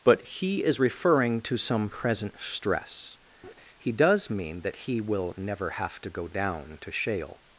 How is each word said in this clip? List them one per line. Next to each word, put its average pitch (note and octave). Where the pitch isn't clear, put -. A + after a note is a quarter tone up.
But -
he F#3+
is C3
referring B2+
to B2
some G#2+
present G#2+
stress; -
he -
does E3+
mean F2
that F#2
he A#2+
will G2+
never F#2+
have -
to G2
go F2
down E2
to E2
Sheol. F#2